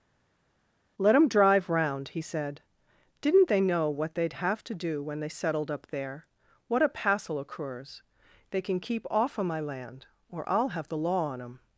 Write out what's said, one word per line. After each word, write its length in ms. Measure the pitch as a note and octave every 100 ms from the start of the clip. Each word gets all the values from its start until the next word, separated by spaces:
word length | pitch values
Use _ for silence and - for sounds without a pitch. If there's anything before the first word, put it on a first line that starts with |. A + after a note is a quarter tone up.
| _ _ _ _ _ _ _ _ _ -
"Let 160 | G3
'em 140 | B3+ D#4
drive 400 | G#3+ G3 G3 F3+
round," 400 | E3 D#3 C#3 C#3
he 140 | E3
said. 400 | - D#3+ D3 D3 _ _ _ _ _ _
"Didn't 280 | C#4+ F#4+ F#4
they 120 | G3
know 300 | F#3+ F3 D3+
what 240 | C#3+ D#3+
they'd 200 | - E3
have 280 | - F3+ G#3+
to 120 | - F#3
do 260 | E3+ D3
when 160 | C#3+ D3+
they 100 | D3+
settled 400 | - E3 D3+ D3+
up 200 | D3 -
there? 380 | C#3+ C3+ C#3 _ _ _ _ _
What 140 | A#3+
a 60 | D#4
passel 500 | - G#3 G3+ - D3
o' 60 |
curs! 580 | C3+ - C#3 B2 C#3 - _ _ _ _ _
They 100 | F#3+
can 160 | F#3 F#3
keep 260 | - A3+ -
off 260 | G#3+ B3 -
o' 40 |
my 180 | F#3 D#3+
land, 460 | D3 C3+ B2 C3+ - _ _
or 180 | E3+ -
I'll 200 | G3 B3+
have 200 | E3+ D3+
the 80 | D#3
law 300 | E3 F#3 D3+
on 160 | B2+
'em." 160 | B2 B2+ _